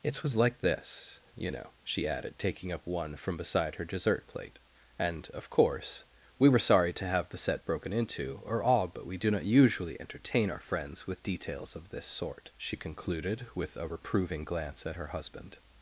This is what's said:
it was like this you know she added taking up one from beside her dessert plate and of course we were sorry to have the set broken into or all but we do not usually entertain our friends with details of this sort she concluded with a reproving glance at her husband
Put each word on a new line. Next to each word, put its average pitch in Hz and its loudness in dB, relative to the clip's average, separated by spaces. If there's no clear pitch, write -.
it - -2
was 135 0
like 117 4
this - -2
you - -4
know 62 -8
she - -2
added - -4
taking 92 -2
up 82 -6
one 82 -2
from 85 -4
beside 82 0
her 85 -4
dessert 95 0
plate - -10
and 85 -2
of - -10
course - 2
we 139 10
were 127 8
sorry 92 6
to - -4
have 90 0
the - -6
set - 0
broken 82 -2
into - -2
or 113 -2
all 117 4
but - -10
we 92 -6
do 107 2
not 101 0
usually 107 6
entertain - -2
our 82 -4
friends 73 -4
with - -6
details - -4
of - -14
this - -6
sort - -2
she - -6
concluded 90 -4
with 82 -4
a 85 -6
reproving 82 -2
glance 76 -4
at 80 -4
her 78 -6
husband - -8